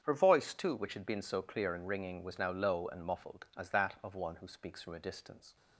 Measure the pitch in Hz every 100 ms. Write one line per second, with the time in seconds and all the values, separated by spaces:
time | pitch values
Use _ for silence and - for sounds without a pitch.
0 | - 139 190 160 - - 185 117 101 104
1 | 95 104 - 95 - 113 95 87 90 98
2 | 92 90 87 - 92 92 101 87 87 -
3 | 85 87 - - - - 92 104 98 -
4 | 101 95 85 82 92 - 90 - - 82
5 | 95 - - - - _ _